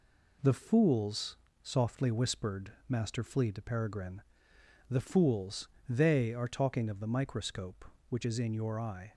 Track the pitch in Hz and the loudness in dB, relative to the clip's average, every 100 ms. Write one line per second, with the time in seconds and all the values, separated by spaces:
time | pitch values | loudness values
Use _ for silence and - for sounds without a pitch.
0 | _ _ _ _ 135 127 - 226 208 117 | _ _ _ _ 2 2 4 6 6 4
1 | 104 107 - - _ _ - 135 117 - | 0 -4 -8 -12 _ _ -2 0 0 0
2 | 131 113 123 - 110 98 98 - - 120 | 0 2 0 -2 -4 -4 -10 -16 -4 -4
3 | 110 - 110 135 117 101 - 117 113 104 | -2 -6 -2 0 0 -2 -4 -4 -2 -4
4 | 90 92 - _ _ - - - _ 123 | -8 -10 -16 _ _ -20 -20 -20 _ -4
5 | - 190 160 110 95 - - - - 120 | 2 4 4 2 -4 -10 -14 -16 -6 2
6 | 160 147 113 120 120 - 135 127 113 98 | 4 4 2 -2 -6 0 0 0 -2 -4
7 | 107 123 135 113 - - 92 - - - | -2 -2 -2 -6 -6 -8 -10 -14 -20 -20
8 | _ 120 123 113 117 110 110 110 113 92 | _ -4 -2 -2 -2 -2 -2 -4 -6 -8
9 | 101 | -12